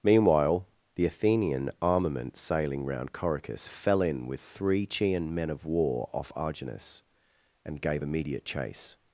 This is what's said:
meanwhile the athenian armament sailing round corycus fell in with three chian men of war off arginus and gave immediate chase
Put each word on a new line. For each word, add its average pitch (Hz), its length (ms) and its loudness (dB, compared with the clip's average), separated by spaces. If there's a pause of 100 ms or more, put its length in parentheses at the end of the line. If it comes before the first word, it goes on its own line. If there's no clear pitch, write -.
meanwhile 90 640 6 (280)
the 87 100 2
athenian 85 640 0 (100)
armament 82 540 0
sailing 71 500 -2
round 67 260 -4
corycus 76 560 -4
fell 98 340 2
in 71 260 0
with 67 140 -8
three 98 440 0
chian 90 480 0
men 82 160 -2
of 76 160 -6
war 80 480 2
off - 220 -6
arginus 69 680 -6 (600)
and 76 180 -8
gave 76 220 0
immediate 73 440 -4
chase - 520 -6 (160)